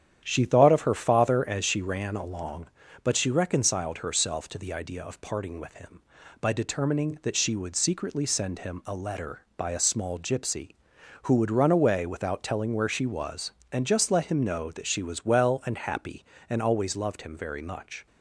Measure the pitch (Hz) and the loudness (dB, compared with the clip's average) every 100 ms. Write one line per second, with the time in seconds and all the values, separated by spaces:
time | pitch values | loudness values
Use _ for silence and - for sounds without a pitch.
0 | _ _ - - 117 123 147 156 - 107 | _ _ -4 0 6 8 10 8 2 0
1 | - 117 120 127 - 101 - 104 92 95 | 4 6 6 2 0 -2 -2 -2 -2 -4
2 | 101 104 87 87 78 73 85 _ - - | -4 -6 -6 -8 -8 -10 -14 _ -20 -4
3 | 123 120 135 139 175 143 117 98 85 82 | 0 2 2 2 2 2 2 0 -4 -6
4 | 87 - 101 80 - 98 95 85 80 90 | -4 -2 -2 -4 -6 -10 -8 -8 -8 -10
5 | 87 - - 107 95 85 - - - - | -10 -14 -6 -4 -4 -8 -12 -14 -20 -20
6 | _ - - - 110 110 113 - 143 147 | _ -20 -20 -4 -2 0 -4 -2 0 0
7 | 151 151 120 - - 107 90 - - 180 | -2 -4 -4 0 0 -2 -4 -2 0 -2
8 | - 143 143 - 98 87 95 87 - 98 | -4 -4 -2 -2 -2 -4 -8 -10 -8 -6
9 | 101 92 78 - _ - 87 87 - 110 | -6 -6 -6 -10 _ -6 -4 0 0 0
10 | 92 87 85 131 - - - _ _ _ | -2 -6 -2 -2 -2 -8 -10 _ _ _
11 | - - - 123 110 113 147 175 135 92 | -20 -10 2 4 4 4 6 6 4 4
12 | 87 - 95 98 - 107 110 110 110 - | -2 -4 -4 -4 -2 -2 0 0 0 0
13 | 127 87 73 - - _ _ 127 127 220 | -2 -2 -6 -8 -12 _ _ -4 2 2
14 | - 180 - 156 113 85 80 - - - | 4 2 2 0 2 0 -6 -8 -6 -4
15 | 87 82 113 120 123 131 - 110 - 80 | -4 -4 4 4 4 2 -2 -4 -4 -4
16 | - - _ - - 117 113 113 95 101 | -6 -14 _ -20 -6 -2 2 2 0 -2
17 | 104 - 80 78 80 71 82 92 - - | -4 -6 -14 -10 -8 -8 -8 -12 -12 -18
18 | - _ | -18 _